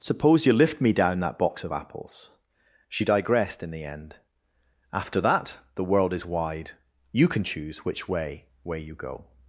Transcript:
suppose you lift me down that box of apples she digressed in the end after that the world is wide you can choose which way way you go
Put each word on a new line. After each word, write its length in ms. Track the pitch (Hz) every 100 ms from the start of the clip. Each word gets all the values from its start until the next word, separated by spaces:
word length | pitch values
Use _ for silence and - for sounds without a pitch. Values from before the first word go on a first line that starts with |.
suppose 440 | - - 151 160 135
you 60 |
lift 280 | 110 - -
me 120 | 120
down 260 | 98 90 90
that 180 | 87 -
box 260 | 90 -
of 100 | 82
apples 600 | 73 - - - - - _ _ _ _ _ _
she 160 | -
digressed 580 | 107 104 98 120 98 -
in 80 | 87
the 140 | 80
end 320 | 76 76 78 - _ _ _ _ _ _ _
after 260 | 95 - 98
that 380 | 104 180 - - _ -
the 80 |
world 300 | 92 98 92
is 100 | 90
wide 480 | 85 85 80 80 80 - _ _ _
you 160 | 113 175
can 160 | 110
choose 400 | 95 80 76 -
which 240 | 92 - -
way 380 | 87 78 71 _ _
way 160 | 85 80
you 160 | 78 78
go 300 | 65 71 - _